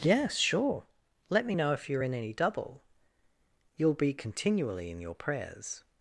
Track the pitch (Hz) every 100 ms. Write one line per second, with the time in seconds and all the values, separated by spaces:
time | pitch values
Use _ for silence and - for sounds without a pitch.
0 | 156 240 277 - - 190 269 160 - _
1 | _ _ _ 202 240 180 147 139 - 135
2 | 131 127 110 110 175 - 117 131 _ _
3 | _ _ _ _ _ _ _ - 160 147
4 | 143 139 113 - 208 208 127 92 87 85
5 | 85 82 - 139 85 87 - - _ _